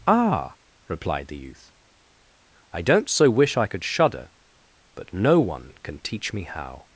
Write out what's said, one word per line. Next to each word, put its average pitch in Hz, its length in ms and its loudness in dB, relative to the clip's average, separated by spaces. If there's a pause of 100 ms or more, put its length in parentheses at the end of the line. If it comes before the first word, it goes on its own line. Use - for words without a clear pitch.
'Ah,' 185 480 2 (320)
replied 76 400 -4
the 76 100 -12
youth, 67 340 -18 (1000)
'I 85 80 -8
don't 156 280 2
so 147 200 6
wish 135 280 2
I 110 100 2
could 95 160 -8
shudder, 117 460 0 (680)
but - 180 -14
no 127 260 4
one 73 340 -4 (100)
can 76 160 -10
teach - 340 -8
me 101 100 -8
how. 67 420 -12 (100)